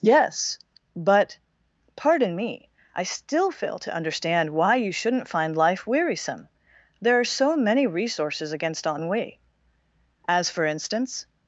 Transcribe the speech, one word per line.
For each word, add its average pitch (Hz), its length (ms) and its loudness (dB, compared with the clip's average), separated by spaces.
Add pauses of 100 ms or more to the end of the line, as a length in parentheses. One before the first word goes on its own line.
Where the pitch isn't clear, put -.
"Yes, - 540 4 (380)
but, 196 420 2 (580)
pardon 269 400 2
me, - 340 -8 (260)
I 175 80 -4
still 330 480 -2
fail - 280 -8
to - 140 -10
understand 165 580 -2
why 175 260 2
you 208 160 -2
shouldn't 240 340 -2
find 160 300 -2
life 170 280 2
wearisome. 247 640 -2 (540)
There 240 180 4
are 240 60 2
so 277 320 0
many 254 280 4
resources 160 680 -4
against 160 340 -4
ennui!" 165 540 -4 (880)
"As 175 200 2
for 165 160 0
instance?" 214 600 -4 (220)